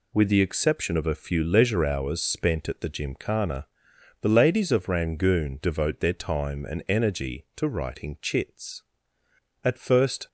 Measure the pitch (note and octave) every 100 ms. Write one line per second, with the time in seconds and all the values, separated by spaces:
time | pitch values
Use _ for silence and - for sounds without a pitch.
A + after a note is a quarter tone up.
0 | _ G#2+ G#2 G2+ F#2+ - D#3 D#3 - E2
1 | D#2 D2+ - E2+ D#2+ G2+ B2 G2+ D2 C#2+
2 | C2+ D#2+ - - F2 D#2+ - - D#2+ -
3 | C#2+ C2+ - G#2+ F#2+ C2+ - _ _ _
4 | - _ G#2+ A2+ D3 G3+ F#3+ A#2 - F2
5 | E2 D#2+ F#2 F2+ D2 C2+ F2 D#2+ D#2 D2
6 | E2 F2+ - D2+ C#2+ C#2+ C#2 E2 - G#2
7 | A2+ F#2+ C2 B1+ _ - D#3 G#2 C2 -
8 | D2+ C#2+ - C3 - _ - - _ _
9 | _ _ _ _ _ _ B2+ - - B2+
10 | C3 - -